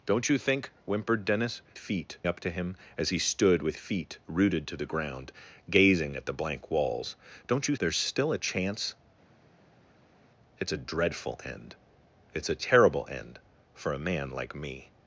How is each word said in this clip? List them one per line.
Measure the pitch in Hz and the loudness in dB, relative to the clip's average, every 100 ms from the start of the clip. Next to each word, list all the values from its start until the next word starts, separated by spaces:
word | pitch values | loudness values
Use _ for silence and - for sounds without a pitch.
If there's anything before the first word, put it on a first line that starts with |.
| - | 2
'Don't | 107 - | 0 2
you | 139 | 0
think,' | - 135 - _ | 2 -2 -4 _
whimpered | - 104 107 113 | -4 -2 0 0
Dennis, | 95 104 120 - - | 2 0 0 -4 -16
feet | - - 95 - - 87 | -18 -4 -4 -4 -4 -4
up | 85 | -2
to | 92 | -4
him, | 87 90 92 - - | -4 -6 -8 -14 -6
as | 80 | -2
he | 87 | 0
stood | - - 98 85 | -2 4 6 6
with | 78 | 2
feet | - - 98 - - - | -4 -6 -4 -4 -14 -6
rooted | 82 98 85 73 | 2 2 2 -4
to | 80 | -8
the | |
ground, | 76 80 76 65 65 - - - - | -4 -4 -4 -8 -12 -18 -20 -20 4
gazing | 98 98 90 73 | 8 8 6 2
at | 67 - | -4 -8
the | |
blank | 69 80 73 - | -4 -4 -4 -2
walls | 80 67 60 - - - - - | 0 0 -2 -8 -14 -20 -20 -2
'don't | 131 143 | -2 0
you | 147 | 0
there's | 85 - | 0 -2
still | - - 151 | -2 0 0
a | 120 | 0
chance? | - 98 92 104 - - _ _ _ _ _ _ - _ _ _ _ _ _ _ _ _ | -2 -2 -2 -4 -8 -10 _ _ _ _ _ _ -20 _ _ _ _ _ _ _ _ _
It's | - | -6
a | 76 | -4
dreadful | 65 78 85 - - 60 | -4 0 0 0 -8 -8
end; | - 53 57 - _ _ _ _ _ | -10 -12 -14 -20 _ _ _ _ _
it's | 80 - | -6 -2
a | 80 | -4
terrible | - 127 101 73 - | 6 8 8 6 -6
end | 65 55 60 _ _ _ | -10 -12 -20 _ _ _
for | - 82 | -8 -4
a | 71 | -2
man | 80 85 69 | -2 -2 -4
like | 65 62 73 | -6 -8 -8
me. | 73 65 - _ | -10 -10 -18 _